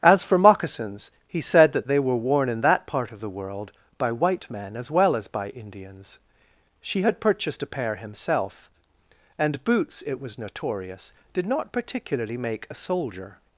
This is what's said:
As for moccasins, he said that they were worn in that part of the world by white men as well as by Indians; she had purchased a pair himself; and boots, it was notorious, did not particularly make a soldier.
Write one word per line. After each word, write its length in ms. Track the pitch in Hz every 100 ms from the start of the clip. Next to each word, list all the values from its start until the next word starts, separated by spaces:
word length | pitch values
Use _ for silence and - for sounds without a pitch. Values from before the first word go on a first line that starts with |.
As 200 | 170 185
for 140 | - 180
moccasins, 720 | 202 208 175 - 110 101 - _ _
he 140 | 170
said 320 | - 170 156
that 120 | 139 120
they 120 | 143
were 160 | 131
worn 340 | 123 120 143 131
in 120 | 113
that 260 | 135 185 -
part 240 | 143 120
of 100 | 104
the 100 | 107
world 440 | 95 95 101 104 _ _ _
by 160 | 120
white 360 | 117 170 185 -
men 280 | 107 98 113
as 120 | 120
well 280 | 160 190 120
as 100 | 101
by 220 | 104 101
Indians; 720 | - 104 98 95 98 95 - _ _ _ _ _ _
she 200 | - 196
had 180 | 190 185
purchased 420 | 220 208 - -
a 40 | -
pair 300 | - 117 101
himself; 760 | 107 104 - 143 98 - _ _ _ _ _ _ _ -
and 280 | 151 147
boots, 380 | - 233 160 - -
it 140 | 131
was 180 | 131 -
notorious, 720 | 104 - 143 104 92 92 - _ _
did 120 | - 180
not 260 | 277 -
particularly 640 | 247 - 247 - 131 110 123
make 280 | 120 110 -
a 60 |
soldier. 640 | - - 185 135 92 95 98 _